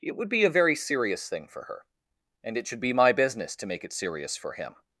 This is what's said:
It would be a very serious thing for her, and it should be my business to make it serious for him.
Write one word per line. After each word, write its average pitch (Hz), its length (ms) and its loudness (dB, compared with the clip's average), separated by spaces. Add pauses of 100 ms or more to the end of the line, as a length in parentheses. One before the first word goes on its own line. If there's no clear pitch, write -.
It - 160 -8
would 220 120 -6
be 220 140 4
a 196 60 6
very 165 260 6
serious 120 540 -2
thing 78 180 -6
for - 160 -14
her, - 220 -12 (580)
and 113 140 -6
it 120 80 -4
should 120 140 -10
be 127 140 -2
my 127 180 8
business 120 460 0
to 107 100 -8
make 90 160 -6
it 92 100 -12
serious 80 420 -6
for - 180 -8
him. - 220 -10 (240)